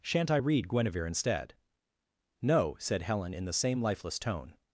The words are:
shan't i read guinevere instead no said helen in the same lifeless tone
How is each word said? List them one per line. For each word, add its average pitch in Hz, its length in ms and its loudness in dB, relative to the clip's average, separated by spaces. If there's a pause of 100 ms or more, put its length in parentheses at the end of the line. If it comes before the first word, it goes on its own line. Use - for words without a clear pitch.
shan't 170 300 0
i 151 60 6
read 135 320 2
guinevere 95 380 2
instead 85 480 -2 (840)
no 120 380 2
said 95 240 -2
helen 92 320 -2
in 90 100 -6
the 90 80 -4
same 127 300 0
lifeless 101 360 -2
tone 78 380 -6 (180)